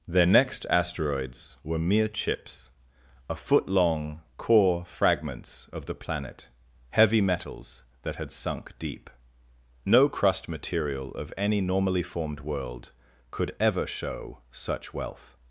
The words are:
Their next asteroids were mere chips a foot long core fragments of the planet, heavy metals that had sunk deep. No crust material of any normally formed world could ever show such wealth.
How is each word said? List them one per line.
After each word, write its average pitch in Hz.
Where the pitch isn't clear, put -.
Their 87
next 113
asteroids 73
were 80
mere 104
chips -
a -
foot -
long 80
core 95
fragments 78
of 80
the 73
planet, -
heavy 110
metals 76
that 78
had 78
sunk -
deep. -
No 123
crust -
material 73
of 76
any 104
normally 92
formed 76
world 65
could 87
ever 92
show 60
such -
wealth. 64